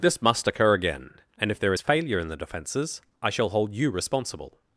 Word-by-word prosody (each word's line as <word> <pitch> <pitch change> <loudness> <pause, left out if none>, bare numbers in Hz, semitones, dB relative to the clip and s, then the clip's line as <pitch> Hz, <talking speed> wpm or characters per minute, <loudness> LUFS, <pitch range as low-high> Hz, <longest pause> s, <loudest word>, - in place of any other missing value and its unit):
This 175 -1 +4
must 115 0 +3
occur 110 -2 +5
again, 80 -10 -1 0.3
and 105 0 +1
if 105 - -5
there 95 -2 +2
is 95 - 0
failure 150 - +2
in 80 - -5
the 80 -2 -9
defences, 145 +3 -5 0.2
I - - 0
shall - - +1
hold 105 -1 0
you 145 +6 +1
responsible. 135 0 -4
110 Hz, 215 wpm, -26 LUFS, 95-145 Hz, 0.3 s, occur